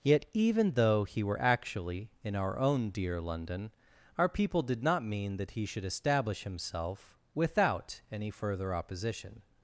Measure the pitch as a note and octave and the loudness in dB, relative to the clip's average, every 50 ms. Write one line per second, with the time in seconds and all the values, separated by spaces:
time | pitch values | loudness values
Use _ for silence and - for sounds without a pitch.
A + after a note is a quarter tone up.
0 | _ C#3 D3 D3 - - - G#3+ A3 A3+ G#3+ A3+ A3 F#3+ B2+ B2 A2+ A2 G#2+ G#2+ | _ 6 4 4 4 -2 0 2 2 4 4 4 2 2 4 4 6 6 6 4
1 | G2+ - - A2+ G#2 G2+ G2+ - B2 B2 B2 - - - - G#2 F2 F2 F2 F#2 | 2 0 -2 -2 0 0 0 2 4 2 2 2 0 -8 -6 -6 -4 -4 -6 -6
2 | A2 - _ _ - G#2+ G2+ G2+ F#2+ F#2+ G2+ - C3 C#3 D3 C3 A#2 G#2 F#2 G#2 | -8 -12 _ _ -6 -4 -2 0 0 0 0 2 2 2 2 2 0 -2 -2 -2
3 | F#2 F2 F2 E2+ E2 E2 E2 E2 E2 E2+ F2+ F#2 G#2 A2 _ _ _ _ _ - | -2 -2 -2 -2 -2 -4 -4 -6 -6 -6 -6 -6 -6 -10 _ _ _ _ _ -20
4 | - - _ - F3 F3+ - - G#3 G3 - F3 C#3 B2 B2+ A2+ A#2+ D#3 F3 E3 | -20 -12 _ 0 0 0 2 0 0 2 2 0 0 0 -2 0 2 0 0 0
5 | A#2 G#2+ G#2 G2+ G2+ G2+ G2 F#2+ G2 - - A2+ G#2+ G2 - A2 F#2+ F#2+ - - | -2 -4 -4 -2 -2 -4 -2 -4 -4 -6 -4 -6 -4 -4 -4 -6 -6 -4 -6 -2
6 | - C#3+ C#3+ C#3+ A#2+ G#2+ G2 - - G2+ F#2 F2 - - - E2+ E2 F2 G2 - | 0 2 2 2 2 0 -4 -4 -6 -8 -6 -6 -8 -6 -4 -4 -4 -4 -4 -8
7 | - - - _ _ _ _ D3+ E3 D#3 - G#3 G3 D3 G2 F2+ - - - - | -12 -20 -20 _ _ _ _ 0 0 2 4 4 4 4 2 -2 -6 -12 -16 -16
8 | - _ A2 G#2 G#2+ G#2+ - - - G#2 G2 F2+ F#2+ F#2+ F#2 E2+ D#2+ - F#2+ F2 | -12 _ -8 -6 -6 -6 -6 -4 -2 -2 -2 -2 -2 -2 -2 -2 -4 -4 -8 -4
9 | G2+ A#2 G#2+ - - G2 G#2 A2+ - _ _ _ | -4 -4 -4 -6 -10 -14 -16 -18 -20 _ _ _